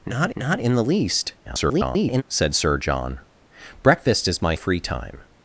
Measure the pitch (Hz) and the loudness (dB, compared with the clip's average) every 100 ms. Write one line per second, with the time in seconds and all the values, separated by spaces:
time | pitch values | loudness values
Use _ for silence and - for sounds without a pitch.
0 | - 117 180 - 127 185 117 123 113 196 | -4 -2 -2 -2 -2 0 2 2 2 2
1 | 104 - - - - - 73 156 64 175 | 2 -2 -4 -12 -10 -2 0 2 0 0
2 | 196 127 - - 78 - 80 71 73 67 | 2 0 -2 -2 0 2 2 0 0 -2
3 | 64 65 - _ _ - - - 131 170 | -4 -8 -14 _ _ -20 -20 2 4 4
4 | - 110 - 87 85 80 - 87 - 64 | 2 2 0 0 0 0 0 -2 -2 -6
5 | 50 - - _ | -8 -16 -20 _